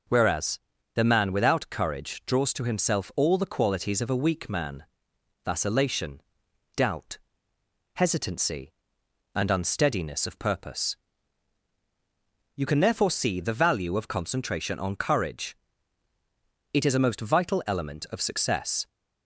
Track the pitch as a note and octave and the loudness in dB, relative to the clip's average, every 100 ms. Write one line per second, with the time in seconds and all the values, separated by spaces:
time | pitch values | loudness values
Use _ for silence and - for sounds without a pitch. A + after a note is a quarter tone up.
0 | _ B2 G#2+ D#2+ - - _ _ _ - | _ 4 4 2 -4 -8 _ _ _ 2
1 | A#2 A#2 G2 G2 A#2 D#3+ - - F2 C#2+ | 4 4 2 2 2 2 -2 -2 -2 -2
2 | D2+ - - B2+ C#3 - A#2+ G#2+ - G#2 | -8 -12 0 0 0 -2 -2 -2 0 0
3 | - - D3+ F3+ F#3+ - A2 F#2+ - G2 | 0 2 4 4 0 2 2 2 0 -2
4 | A#2+ B2+ D#3 D#3+ - F#2+ D2 C#2 - _ | 0 0 0 -2 -4 -4 -4 -8 -16 _
5 | _ _ _ _ - F2 G#2 A#2 C#3 - | _ _ _ _ -6 -2 0 0 0 -2
6 | D#2+ C#2 _ _ _ _ _ - A#2+ E2 | -6 -10 _ _ _ _ _ 0 0 0
7 | _ - _ _ _ _ _ _ _ - | _ -20 _ _ _ _ _ _ _ 0
8 | F3+ E3 - E2+ - D2+ C#2 _ _ _ | 0 0 -4 -4 -4 -4 -10 _ _ _
9 | _ _ _ - G2 F#2+ E2+ - D3 G#2+ | _ _ _ -2 2 2 0 0 0 2
10 | D#2 C#2+ - - A2 F#2 - C2 - - | -4 -6 -8 -4 -2 -2 -6 -6 -6 -6
11 | _ _ _ _ _ _ _ _ _ _ | _ _ _ _ _ _ _ _ _ _
12 | _ _ _ _ _ - C3+ D3 G3 A3+ | _ _ _ _ _ -6 2 4 4 4
13 | F#3+ - A#2 F2+ F2 A2+ E3+ B2 F2 G2 | 2 2 0 0 -4 2 2 2 0 -2
14 | - G2 E2+ C3 - F2+ - F#2 F#2+ G2+ | -2 -6 -2 -4 -2 -4 -4 -4 -4 -4
15 | - C#3+ D#2+ A#1+ - - _ _ _ _ | 0 0 0 -6 -12 -14 _ _ _ _
16 | _ _ _ _ _ _ _ C#3+ C#3+ B2+ | _ _ _ _ _ _ _ 0 2 4
17 | C3 G#2+ G#2+ D#3+ F3+ F#3+ - F#2+ D2+ D2+ | 2 0 0 0 2 -4 -2 -4 -4 -10
18 | - G#2 - - - F2+ - - - _ | -10 -6 -6 -4 -2 -2 -2 -8 -8 _
19 | _ _ | _ _